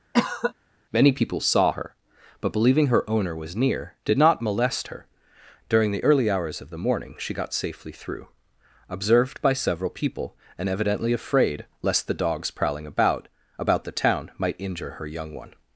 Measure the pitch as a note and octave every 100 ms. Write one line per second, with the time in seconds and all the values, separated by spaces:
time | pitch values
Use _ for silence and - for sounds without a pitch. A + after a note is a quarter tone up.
0 | _ A#3+ - - A#3 - _ _ _ A2
1 | C#3+ C3+ G#2+ E2+ - G#2+ F2+ D2 - _
2 | _ _ - _ G2 G#2+ A#2+ C3+ C#3+ A#2
3 | - A2 F#2 E2 D#2+ F#2+ C3 C2+ D2 _
4 | - A2+ D#3 - A2+ G2+ B2 - - -
5 | - _ _ _ - _ _ A2 G#2+ G2+
6 | C#3 C#3+ A2 F#2+ E2 D#2 D#2+ E2 A2 G#2+
7 | A1+ - - G2 - - F2 - D#2 -
8 | - A#1 - _ _ _ _ _ _ F#2+
9 | G2 A#2+ B2+ - C#3 C3 - E2+ F2+ -
10 | D3 - C#2 _ _ - F#2+ G2 G2+ G#2
11 | A#2+ A#2+ - C3+ G#2 D2 - _ G2 F#2+
12 | - E2+ F2 D#2 D2+ - D#2+ D2 D2+ D2
13 | G#2+ C#2+ - _ _ - E2+ F2+ - -
14 | B2+ F2 C#2+ - F2+ - F#2+ F2+ D2+ -
15 | D2+ D#2+ D#2 C#2+ A1+ - _